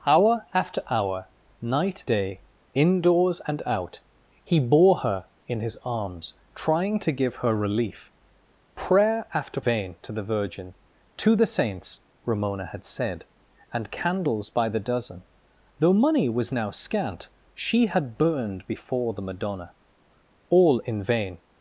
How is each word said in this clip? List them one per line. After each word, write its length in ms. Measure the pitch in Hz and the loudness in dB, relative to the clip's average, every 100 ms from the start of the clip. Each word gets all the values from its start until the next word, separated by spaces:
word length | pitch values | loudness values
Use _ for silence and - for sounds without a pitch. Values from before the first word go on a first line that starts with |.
Hour 440 | - 160 208 233 - | 4 4 6 2 0
after 300 | 185 180 - - | -2 -2 -6 -2
hour, 380 | 117 101 92 - _ _ _ | 0 0 -2 -8 _ _ _
night 440 | 117 135 190 - - | -4 -2 -2 -4 -2
day, 340 | 110 95 95 - _ _ | 0 -2 -8 -18 _ _
indoors 680 | 135 165 185 175 175 180 175 - | 2 4 4 4 4 2 0 -6
and 140 | 147 - | -6 -2
out, 340 | 107 90 - _ _ _ _ | -4 -4 -12 _ _ _ _
he 160 | - 165 | 0 2
bore 400 | 120 147 190 165 | 4 6 6 4
her 280 | 120 95 - _ - | 0 -4 -6 _ -6
in 140 | 117 | -4
his 160 | 110 - | -4 -6
arms, 480 | 127 117 98 87 - - _ | -6 -4 -4 -8 -12 -12 _
trying 440 | - - 160 196 214 | -6 0 0 0 -2
to 100 | 170 | -2
give 260 | 135 131 - | 0 -2 0
her 180 | 123 | 0
relief. 560 | 110 101 107 110 - - _ _ _ _ _ _ | 0 0 0 -2 -6 -20 _ _ _ _ _ _
Prayer 520 | - - 185 214 226 - | -14 2 4 4 0 -4
after 260 | 156 - - | -6 -4 -2
vain 360 | 123 117 92 87 | 0 0 -2 -10
to 80 | - | -8
the 100 | 107 | -8
Virgin, 540 | 101 107 101 - 92 - _ _ _ - | -2 -2 -2 -6 -12 -16 _ _ _ 0
to 180 | 214 | 2
the 120 | 220 226 | 4 2
saints, 540 | - 120 92 - - _ _ | 2 -2 -4 -8 -10 _ _
Ramona 440 | - 104 104 98 92 | -4 0 0 -2 -6
had 180 | 95 | -8
said; 400 | - - 117 85 - _ _ _ _ | -8 -4 -4 -6 -12 _ _ _ _
and 160 | 120 110 | -6 -6
candles 640 | - 175 185 160 110 101 | -4 -2 0 0 -2 -2
by 180 | 120 113 | 0 0
the 100 | 110 | -2
dozen, 440 | 110 123 - 90 - _ _ _ _ _ | -2 -4 -4 -12 -18 _ _ _ _ _
though 140 | 165 | 2
money 360 | 196 285 311 135 | 4 4 4 2
was 220 | 117 117 | 0 0
now 180 | 127 104 | -2 -2
scant, 600 | - - 208 139 90 - _ _ | -2 -2 -2 -4 -8 -16 _ _
she 320 | - - 226 226 | -8 0 2 2
had 320 | 185 131 113 | 0 -2 0
burned 500 | 160 151 110 95 - | 2 2 -4 -6 -6
before 460 | 110 - 127 120 | -8 -4 -2 -2
the 80 | 101 | -4
Madonna; 500 | 95 95 104 98 85 _ _ _ _ _ _ _ _ | -8 -6 -6 -6 -10 _ _ _ _ _ _ _ _
all 300 | 180 175 120 | 4 6 4
in 220 | - 110 | 0 -4
vain. 360 | 98 117 98 87 _ _ | 0 0 -2 -8 _ _